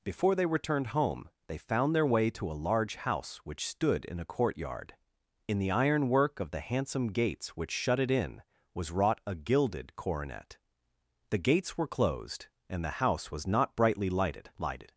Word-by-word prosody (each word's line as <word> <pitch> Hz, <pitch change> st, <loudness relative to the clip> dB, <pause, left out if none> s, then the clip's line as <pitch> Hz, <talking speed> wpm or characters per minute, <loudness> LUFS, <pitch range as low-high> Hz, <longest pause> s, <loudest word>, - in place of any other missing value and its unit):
Before 190 Hz, +2 st, +2 dB
they 185 Hz, -2 st, +2 dB
returned 155 Hz, -4 st, 0 dB
home, 110 Hz, -, -1 dB, 0.2 s
they -, -, -8 dB
found 135 Hz, +8 st, +1 dB
their 155 Hz, -1 st, +5 dB
way 115 Hz, -3 st, +4 dB
to 100 Hz, -7 st, -6 dB
a 75 Hz, -1 st, -7 dB
large 110 Hz, +5 st, +1 dB
house -, -, -3 dB
which -, -, -5 dB
stood -, -, 0 dB
in 85 Hz, -, -8 dB
a 85 Hz, -, -9 dB
courtyard. 60 Hz, -1 st, -3 dB, 0.5 s
In 105 Hz, -2 st, 0 dB
the 95 Hz, -1 st, 0 dB
iron 135 Hz, +6 st, +3 dB
work 140 Hz, +3 st, +4 dB
of 95 Hz, -6 st, -4 dB
the 80 Hz, -, -5 dB
handsome 130 Hz, -, -2 dB
gates 110 Hz, -1 st, -1 dB
which -, -, -7 dB
shut 125 Hz, +1 st, +2 dB
it 130 Hz, -1 st, +1 dB
in 130 Hz, -2 st, 0 dB, 0.3 s
was 85 Hz, -2 st, -5 dB
wrought 100 Hz, +4 st, +3 dB
a 100 Hz, -3 st, -4 dB
gilded 125 Hz, -, 0 dB
coronet. 70 Hz, -5 st, -6 dB, 0.8 s
The -, -, +3 dB
gates -, -, +2 dB
were -, -, -1 dB
closed -, -, -2 dB, 0.2 s
and 90 Hz, -3 st, -4 dB
the 80 Hz, -, -4 dB
house -, -, +1 dB
was 75 Hz, +3 st, -6 dB
not 95 Hz, +4 st, +2 dB
brightly 110 Hz, -4 st, +3 dB
lighted 90 Hz, -4 st, -1 dB
lighted. -, -, -5 dB
110 Hz, 185 wpm, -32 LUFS, 90-135 Hz, 0.8 s, their